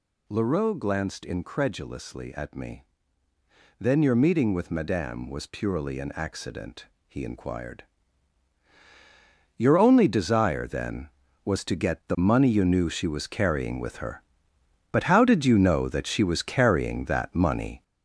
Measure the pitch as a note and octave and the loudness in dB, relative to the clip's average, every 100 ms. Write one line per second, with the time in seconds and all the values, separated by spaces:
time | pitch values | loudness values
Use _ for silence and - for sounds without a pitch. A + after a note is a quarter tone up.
0 | _ _ _ G#2 A2+ E3 A3 F#3+ G#2 G2 | _ _ _ -2 0 0 0 -2 -2 0
1 | G2 - - F2 - - C#3 F2 C2+ B1 | -2 -6 -6 -6 -6 -4 -4 -4 -12 -12
2 | - B1+ B1+ C#2+ D2 C#2 B1 A#1+ _ _ | -12 -12 -12 -10 -10 -10 -12 -12 _ _
3 | _ _ _ _ _ _ _ _ G#2+ C#3+ | _ _ _ _ _ _ _ _ 0 4
4 | C#3+ A#2 D3+ E3+ A2+ F2+ - E2 D2+ F2+ | 4 4 4 4 2 0 -2 -6 -2 -2
5 | C2+ A#1+ B1+ C#2+ - - G#2 F2 C#2+ C2 | -4 -8 -10 -10 -12 -6 -4 -2 -4 -6
6 | C#2+ - D#2+ - - - A1 - - _ | -8 -8 -8 -8 -12 -12 -14 -16 -20 _
7 | _ D2 A#1+ A#1+ C2+ A#1 A#1+ - _ _ | _ -10 -10 -10 -10 -10 -12 -16 _ _
8 | _ _ _ _ _ _ _ _ _ - | _ _ _ _ _ _ _ _ _ -20
9 | _ _ _ _ _ - A#2 D#3+ A3+ C4 | _ _ _ _ _ 0 4 6 6 6
10 | E3 G#2 E2+ A2+ G#2+ C2+ A#1+ B1+ A#1+ A#1 | 6 2 2 2 2 -2 -4 -6 -6 -8
11 | D2 _ _ _ - G2 - F2+ F#2 D#2+ | -12 _ _ _ -4 -4 -2 -2 -2 -4
12 | - F2 F#2 A#2+ C#3 G#2 F#2 F2+ E2+ - | -4 0 2 4 4 4 4 2 0 -2
13 | F2 D2 - - G2 D2 A#1+ B1+ A#1 - | -4 -6 -8 -2 0 0 -4 -6 -8 -8
14 | B1 - _ _ _ _ _ _ _ A2+ | -10 -12 _ _ _ _ _ _ _ -4
15 | - F#3+ B3 G3+ C3+ A2 F#2 D2 C2 C#2+ | 2 4 6 4 4 6 6 4 0 -4
16 | - - F#2 D#2+ - - B2 D#2+ A#1+ A#1 | -4 -2 0 0 -2 2 2 2 -2 -6
17 | C2 C2 - E2+ F2 A#1+ A1 A#1 _ _ | -4 -4 -2 0 2 0 -6 -12 _ _